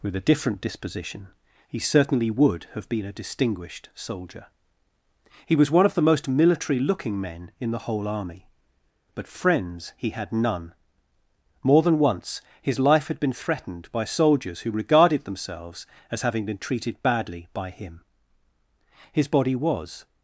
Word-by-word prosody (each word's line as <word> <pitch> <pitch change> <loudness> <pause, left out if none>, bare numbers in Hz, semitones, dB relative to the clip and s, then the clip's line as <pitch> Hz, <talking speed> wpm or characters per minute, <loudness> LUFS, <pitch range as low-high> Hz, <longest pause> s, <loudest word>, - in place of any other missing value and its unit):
With 100 -2 -5
a 95 - -3
different 125 -6 +2
disposition 100 -1 -8 0.4
he - - -7
certainly 135 -6 +3
would 110 -7 +2
have 110 - -9
been 110 -4 -3
a 100 - -10
distinguished 100 - -4
soldier. 90 -1 -10 1.0
He 165 - +3
was 150 -1 +5
one 175 +4 +7
of 205 - +3
the 175 - 0
most 155 -2 +4
military 150 0 +3
looking 125 - -2
men 90 -1 -10
in 120 -3 -3
the 115 -1 -6
whole 105 -3 -3
army, 95 -4 -7 0.7
but - - -9
friends 90 - -1
he - - -4
had - - -8
none. 105 -8 -2 0.9
More 140 +4 +7
than 160 -2 +3
once 130 -12 0 0.2
his - - -2
life 150 +3 +5
had 160 - -5
been 140 -3 0
threatened 120 - -6
by 115 -2 -2
soldiers 140 - +2
who 115 - -4
regarded 155 +7 +5
themselves 85 -3 -9 0.2
as 115 -1 -4
having 115 -4 -1
been 105 -2 -5
treated 120 +1 -5
badly 110 -9 -1
by 95 -1 -7
him. 85 -4 -15 1.1
His 150 -2 +1
body 130 -3 +2
was 155 +4 -4
115 Hz, 155 wpm, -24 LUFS, 95-145 Hz, 1.1 s, one